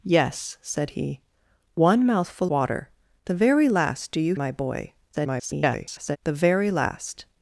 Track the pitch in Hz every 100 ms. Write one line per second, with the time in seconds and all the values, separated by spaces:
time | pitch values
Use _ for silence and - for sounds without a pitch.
0 | 190 165 135 - - - - - 147 -
1 | 143 139 _ _ _ _ _ - 165 226
2 | 254 214 175 - 180 143 131 - - _
3 | _ _ - 180 226 294 294 190 151 135
4 | - 160 160 180 135 131 131 - - _
5 | _ - 147 131 - 147 147 113 - -
6 | - 147 - 147 175 190 208 175 127 -
7 | - - - _